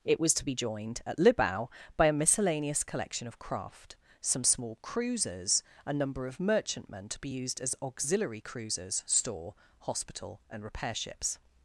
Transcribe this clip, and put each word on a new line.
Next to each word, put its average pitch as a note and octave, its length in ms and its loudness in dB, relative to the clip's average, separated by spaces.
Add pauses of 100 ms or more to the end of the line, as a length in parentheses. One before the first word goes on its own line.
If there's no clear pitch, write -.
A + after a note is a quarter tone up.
It D3+ 160 4
was D#3+ 160 6
to - 100 -2
be C3+ 120 -2
joined A2 540 -4
at - 120 -4
Libau A#2 500 6 (280)
by D#3+ 100 8
a D3+ 60 6
miscellaneous D3+ 720 2
collection - 440 -4
of A2+ 120 -14
craft - 580 -8 (300)
some B2+ 160 2
small A#2 380 2
cruisers G3 840 0 (220)
a C#3+ 80 -2
number C3+ 340 -2
of C3 140 -8
merchantmen F3+ 680 -2
to - 140 -8
be C#3+ 80 -8
used B2+ 340 -6
as C3 200 -2
auxiliary C3+ 600 -2
cruisers, G#2 640 -6
store, F#2 480 0 (280)
hospital, - 580 -6 (100)
and G#2 140 -10
repair A2 320 -6
ships. - 420 -6 (260)